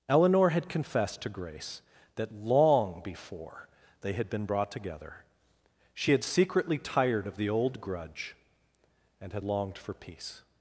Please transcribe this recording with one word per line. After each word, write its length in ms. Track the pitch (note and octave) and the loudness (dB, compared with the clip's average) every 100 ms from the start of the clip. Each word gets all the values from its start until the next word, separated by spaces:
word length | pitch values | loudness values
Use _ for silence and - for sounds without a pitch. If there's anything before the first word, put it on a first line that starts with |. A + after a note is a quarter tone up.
| - | 4
Eleanor 400 | D3 F3+ F#3+ F#3 | 6 6 6 6
had 200 | E3+ E3 | 4 -2
confessed 520 | D#3 - B2 G#2 - | -6 0 0 0 -4
to 80 | A2 | -8
Grace 520 | G2+ E2+ D2+ - - _ _ _ | -8 -10 -10 -12 -14 _ _ _
that 180 | - A2 | -8 -8
long 680 | G#2+ A2 C3 D#3 C#3 G2+ E2+ | -6 2 6 8 6 2 -6
before 640 | F#2+ E2+ - F2+ D#2+ - - _ _ _ | -10 -12 -14 -12 -12 -16 -20 _ _ _
they 100 | G2 | -4
had 180 | G2 G#2 | -2 -2
been 160 | G#2+ G2+ | -4 0
brought 260 | G2+ G2+ | 0 0
together 520 | B2 G2+ D#2 D2+ - _ _ _ _ _ _ _ | -4 -10 -10 -14 -18 _ _ _ _ _ _ _
she 180 | - - | -4 2
had 120 | C3+ | 2
secretly 560 | - - F#3 F#3+ E3+ D#3 | 2 2 2 2 0 -4
tired 480 | - D3 B2+ A2 G2 | 0 2 2 0 -2
of 100 | G2 | -2
the 120 | G#2 | 0
old 320 | A2 B2+ C3 | 2 0 -4
grudge 560 | G2 F2+ D#2+ - - - _ _ _ _ _ _ _ _ | -8 -8 -8 -12 -14 -16 _ _ _ _ _ _ _ _
and 120 | F#2 | -8
had 120 | G#2 | -6
longed 360 | G2 G2+ G2 F#2+ | -2 -2 -2 -8
for 160 | - | -12
peace. 480 | G2 - E2+ - - _ _ | -12 -14 -16 -16 -18 _ _